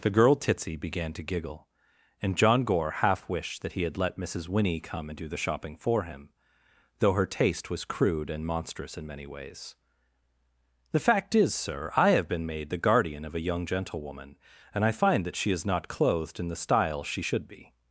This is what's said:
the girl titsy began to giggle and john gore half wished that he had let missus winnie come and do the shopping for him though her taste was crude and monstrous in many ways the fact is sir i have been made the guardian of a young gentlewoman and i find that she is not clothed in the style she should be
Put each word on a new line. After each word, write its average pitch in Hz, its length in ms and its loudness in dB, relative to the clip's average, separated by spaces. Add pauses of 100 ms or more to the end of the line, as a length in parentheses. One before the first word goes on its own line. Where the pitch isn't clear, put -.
the 113 80 2
girl 117 260 8
titsy 85 440 -2
began 85 340 -4
to 85 100 -10
giggle 78 440 -6 (540)
and 95 160 0
john 120 260 6
gore 87 260 2
half 95 400 0
wished 82 320 -4
that 90 120 -6
he 90 100 -2
had 85 160 -4
let 92 180 -2
missus 87 320 -6
winnie 92 300 2
come 78 320 -8
and 76 80 -10
do 80 100 -8
the 78 100 -6
shopping 78 380 -4
for 113 300 0
him 71 260 -14 (720)
though 101 140 6
her 95 120 4
taste - 420 0
was 87 140 -4
crude 80 480 0
and 78 160 -4
monstrous 82 500 -6
in 78 100 -10
many 71 200 -12
ways 71 480 -14 (1160)
the 156 80 2
fact 214 340 2
is 180 180 6
sir 73 440 -6
i 180 140 6
have 95 180 2
been 82 180 -2
made 78 220 -6
the 87 80 -2
guardian 82 480 2
of 78 100 -10
a 82 80 -2
young 85 240 -2
gentlewoman 71 720 -6 (340)
and 104 120 2
i 110 80 4
find 123 340 2
that 87 80 -6
she - 160 -2
is 87 140 0
not 92 240 0
clothed 87 500 0
in 87 80 -4
the 85 80 -4
style 82 480 0
she - 200 -6
should - 280 -4
be - 240 -20 (180)